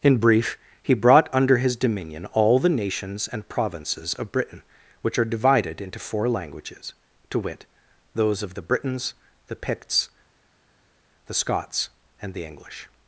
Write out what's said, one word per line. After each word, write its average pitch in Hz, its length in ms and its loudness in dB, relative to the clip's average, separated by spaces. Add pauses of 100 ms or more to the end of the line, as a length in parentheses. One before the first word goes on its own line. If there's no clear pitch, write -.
In 139 160 6
brief, 113 400 4 (240)
he - 140 2
brought 123 360 6
under 131 260 4
his 123 180 0
dominion 90 520 -4
all 110 300 4
the 151 120 2
nations 101 580 -4
and 110 200 -8
provinces 85 680 -6
of 117 160 -8
Britain, 127 320 -4 (380)
which - 180 -2
are 117 60 2
divided 113 540 2
into 95 200 -10
four 107 280 -2
languages, 82 680 -6 (360)
to 123 100 -2
wit, 95 260 -8 (500)
those 107 280 0
of 92 120 -10
the 92 80 -8
Britons, 127 500 -2 (340)
the 113 80 -6
Picts, - 540 -4 (1160)
the - 80 -10
Scots, - 540 -4 (320)
and 98 120 -10
the 90 100 -8
English. - 460 -16 (180)